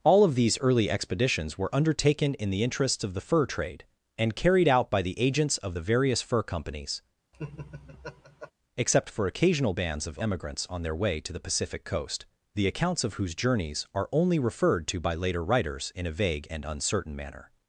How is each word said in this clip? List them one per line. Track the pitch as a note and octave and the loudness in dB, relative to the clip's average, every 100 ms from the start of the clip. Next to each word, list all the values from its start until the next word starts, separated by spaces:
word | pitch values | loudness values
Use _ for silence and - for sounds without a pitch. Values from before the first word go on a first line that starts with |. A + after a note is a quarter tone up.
All | D3 G3 | 6 6
of | G3 | 6
these | B2+ A#2 - | 6 2 4
early | C3 B2 G2 | 4 4 4
expeditions | G2+ - F#2 B2+ - D#2 - | 0 -2 0 0 0 -4 -4
were | F#2+ | -2
undertaken | C#3 D#3 D3 D3 D3 C#3+ | 2 2 4 2 2 0
in | C3+ G#2 | 0 0
the | F#2+ | 2
interests | A#2+ - C3 - | 0 0 -2 -2
of | G#2+ | -4
the | F#2 | -6
fur | - E3 | 0 2
trade, | B2 - D#2 - - _ _ - | 2 -2 -6 -8 -20 _ _ -2
and | A2+ | -2
carried | - E3+ F#3 E3 | 2 4 6 6
out | B2+ A#2+ | 4 4
by | G2+ | 2
the | F2+ F#2 | 0 0
agents | C3 C3+ D3+ - | 2 2 0 -2
of | G2+ | -4
the | F2 | -4
various | E2+ A#2+ C3+ A#2 | 0 2 2 0
fur | - A#2 | 0 -2
companies, | - F2 D2 D2 C#2+ - _ _ _ _ D3 D3 D3 D3 - D3 D#3+ - - _ - _ _ - | 0 -6 -6 -10 -10 -12 _ _ _ _ -12 -12 -14 -16 -20 -18 -18 -18 -20 _ -20 _ _ -4
except | A#2+ C#3+ - | 2 2 2
for | - F#2+ | -2 -2
occasional | - F3 D3+ B2 | 2 2 4 0
bands | F2+ E2+ D2+ E2 | 0 -2 -4 -6
of | D2 | -4
emigrants | G#2+ F2+ D2+ C#2 - | -4 -2 -6 -8 -8
on | F2+ | -6
their | E2 | -4
way | D#2+ G#2 D#2 | -2 -2 -2
to | - | -6
the | D#2+ | -10
Pacific | E2+ - - - | -6 -4 -4 -8
Coast, | - F2 C#2 - - _ _ | -6 -6 -4 -10 -12 _ _
the | G#2 F#2+ | -2 -2
accounts | - F3 F3 | 0 -2 -2
of | A2 | -4
whose | - F#2+ | -4 -6
journeys | E2 B2 A#2+ D#2 D2 - | -2 0 0 -2 -6 -6
are | G2 G2 | -6 0
only | D3 F3+ E3+ | 2 2 2
referred | A#2 - F3+ G2 D2+ | 0 0 2 2 -2
to | F2+ | -4
by | E2+ | -2
later | E2 F#2 F2 | -2 -2 -2
writers | E2 B2 E2 C2+ - | 0 0 0 -6 -10
in | - F2 | -6 -6
a | D#2+ | -2
vague | G2 D2+ D2 | -2 -2 -6
and | D#2+ | -8
uncertain | D2+ D2 - G2+ D#2 C#2+ | -6 -6 -2 -2 -4 -10
manner. | C#2 - - _ | -10 -14 -20 _